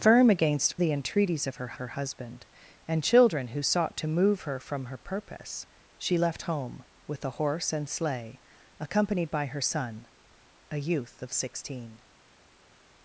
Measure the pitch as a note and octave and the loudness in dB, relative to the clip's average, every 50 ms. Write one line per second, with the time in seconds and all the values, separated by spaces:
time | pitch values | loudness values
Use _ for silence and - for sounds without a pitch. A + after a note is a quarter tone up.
0 | - A3 A3+ B3 B3+ A#3 G3 E3+ E3 D3+ D3 C#3 - - - - F3+ D#3+ D3 C#3+ | 8 8 8 10 8 8 8 6 4 2 2 2 0 -2 0 2 2 2 2 0
1 | C3+ - - G3+ G#3 F3+ E3+ C#3+ - C#3 - - B2+ A#2 - - B2+ A#2+ - C#3 | -4 0 2 2 2 2 2 -2 -2 -6 -6 -6 -10 -10 -8 -8 -10 -8 -6 -6
2 | C#3 C3+ - - B2 A#2 A#2+ B2 - _ _ - - - - _ - - E3 D#3+ | -6 -6 -6 -10 -10 -12 -10 -14 -18 _ _ -20 -20 -20 -20 _ -6 -2 -2 0
3 | - - A#3+ B3 B3 A3 F3+ C#3+ B2+ A#2 A#2 C#3+ C#3+ - - F3+ E3 - - - | 2 6 6 8 8 6 4 0 -4 -4 -6 -4 -2 0 0 0 0 0 -4 -4
4 | - D#3 D#3 E3+ F#3+ G#3 G#3 F#3+ - D3 C3+ C3 - - D3 C3+ C3 A#2+ C3 - | -4 0 2 4 4 4 4 2 -2 -6 -6 -6 -6 -6 -6 -6 -6 -8 -10 -12
5 | _ - F#3 G#3 - - - - - - - - - _ _ _ _ _ _ _ | _ -8 -8 -8 -8 -10 -16 -14 -12 -12 -12 -12 -14 _ _ _ _ _ _ _
6 | - - F3+ E3 E3+ E3+ D#3+ - - - E3 D3 C3 A#2+ A#2+ B2 A#2 _ _ _ | -2 0 2 2 2 0 -2 -4 -6 -4 -4 -4 -4 -8 -10 -14 -18 _ _ _
7 | _ - D3 - - C3+ - - D#3 D3 D3 F3 - - - D3+ D3 C#3+ - - | _ -8 -8 -6 -6 -8 -4 -2 -2 0 0 -2 -4 -4 -4 -4 -4 -4 -4 -4
8 | E3 D3+ C3+ B2 A#2 A2+ B2+ - _ - - - - _ _ - D#3 - - G#3 | -2 -2 -2 -4 -6 -10 -14 -18 _ -20 -20 -20 -20 _ _ -12 -10 0 2 0
9 | G#3 - G#3 F3+ E3 D#3 - D3+ D3 C3 C3 C#3+ - - - D#3 C3 A#2 A2 A2 | 2 2 0 -2 0 0 -2 -2 -2 -2 -4 -4 -4 -2 -2 -2 -4 -4 -8 -12
10 | A#2+ - _ _ _ _ _ _ _ _ _ _ _ _ D3+ D3 C#3 D#3+ F3 D3 | -16 -18 _ _ _ _ _ _ _ _ _ _ _ _ -6 -4 -2 0 -2 -2
11 | A#2+ - - - C3 B2+ - - - C3 - - - - C3+ B2+ A#2+ A2+ A2 G#2+ | -2 -6 -10 -12 -10 -6 -4 -6 -6 -6 -8 -12 -10 -10 -10 -10 -10 -12 -16 -20
12 | _ _ _ _ _ _ _ _ _ _ _ _ _ _ _ _ _ _ _ _ | _ _ _ _ _ _ _ _ _ _ _ _ _ _ _ _ _ _ _ _